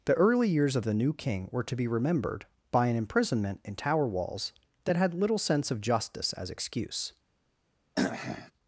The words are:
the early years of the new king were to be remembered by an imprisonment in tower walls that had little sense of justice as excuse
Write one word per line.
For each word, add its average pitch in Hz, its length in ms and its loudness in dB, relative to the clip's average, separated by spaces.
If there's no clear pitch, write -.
the 139 100 4
early 233 340 4
years 143 260 2
of 120 80 2
the 107 120 2
new 127 180 2
king 95 380 -4
were 123 120 -2
to - 120 -4
be 120 120 -2
remembered 117 600 0
by 123 160 4
an 120 80 2
imprisonment 110 680 0
in 104 120 -8
tower 147 320 0
walls 95 440 -4
that 175 100 2
had 175 180 2
little 208 240 0
sense 147 320 0
of 120 100 -2
justice - 540 -2
as 92 160 -8
excuse - 640 -8